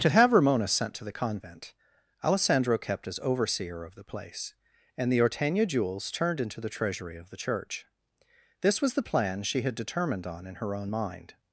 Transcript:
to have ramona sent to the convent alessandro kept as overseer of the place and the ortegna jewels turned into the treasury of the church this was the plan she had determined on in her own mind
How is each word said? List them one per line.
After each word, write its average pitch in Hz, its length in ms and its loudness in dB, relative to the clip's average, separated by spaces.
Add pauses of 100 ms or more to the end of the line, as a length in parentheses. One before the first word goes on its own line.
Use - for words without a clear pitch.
to 165 80 4
have 233 240 8
ramona 139 340 6
sent - 280 -2
to - 80 -10
the 107 80 -8
convent 101 640 -6 (480)
alessandro 135 560 4
kept - 280 -4
as 92 120 -8
overseer 107 640 -2
of 85 100 -12
the 101 100 -18
place - 520 -10 (420)
and 123 140 0
the 123 80 4
ortegna 151 480 2
jewels 101 420 -2
turned 165 320 -2
into 110 180 -4
the 110 100 -4
treasury 92 480 -4
of 85 120 -14
the 117 80 -16
church - 480 -4 (760)
this 196 200 2
was 269 120 0
the 262 100 0
plan 101 400 0
she 120 200 -2
had 123 120 -2
determined 120 500 -2
on 87 220 -6
in 92 80 -10
her 101 200 -4
own 101 160 -4
mind 98 440 -4 (200)